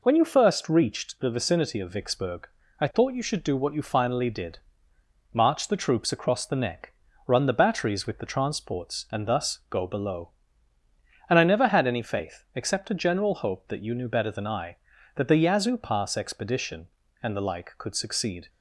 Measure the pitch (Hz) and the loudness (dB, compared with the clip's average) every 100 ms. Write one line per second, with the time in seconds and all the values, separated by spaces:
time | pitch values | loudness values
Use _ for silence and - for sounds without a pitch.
0 | 240 311 320 277 220 - - 160 120 - | 6 4 6 6 6 4 2 4 4 -2
1 | - - 127 117 - 170 143 110 92 101 | -12 -4 -4 -2 0 2 0 -2 -6 -6
2 | - - 92 87 - _ _ _ 147 - | -8 -6 -6 -6 -14 _ _ _ -2 2
3 | 262 254 - 202 156 135 143 151 - 135 | 2 0 -4 -2 0 0 0 -4 0 0
4 | 123 123 123 107 85 - _ _ _ _ | 2 0 -2 -4 -8 -12 _ _ _ _
5 | _ _ _ 113 117 156 - 196 - 117 | _ _ _ 2 2 2 -4 -2 0 0
6 | - - - 123 - 135 110 - - _ | 0 -4 -2 -2 -2 -2 -4 -6 -20 _
7 | _ _ - 127 139 120 196 - 113 101 | _ _ 2 2 4 4 2 2 -2 -2
8 | - - - - 139 151 - 90 87 - | -4 -8 -6 -2 -2 -4 -6 -8 -8 -12
9 | - 110 104 135 - - _ 98 90 104 | -8 -6 -2 -2 -2 -8 _ -4 -4 -4
10 | 101 90 85 _ _ _ _ _ _ _ | -4 -6 -12 _ _ _ _ _ _ _
11 | _ _ - 170 170 214 254 190 127 120 | _ _ 4 6 6 4 4 4 4 -2
12 | - 101 80 - _ 127 - 190 - 190 | -2 -6 -6 -16 _ -8 -4 -4 -4 -2
13 | 175 185 208 180 107 92 _ 107 107 120 | 0 0 0 -2 -4 -4 _ -8 -6 -6
14 | 123 117 110 101 104 104 85 - _ _ | -2 -2 -2 -4 -6 -6 -6 -14 _ _
15 | _ - 131 156 165 208 208 247 - 104 | _ -6 2 4 4 2 0 -2 -2 -2
16 | 98 - - - 104 127 - 85 85 _ | -2 -4 -6 -8 -4 -4 -4 -10 -16 _
17 | _ _ 117 101 98 87 - - 107 - | _ _ -6 -2 -2 -4 -10 -10 -8 -8
18 | 117 - 110 87 - _ | -6 -4 -4 -6 -14 _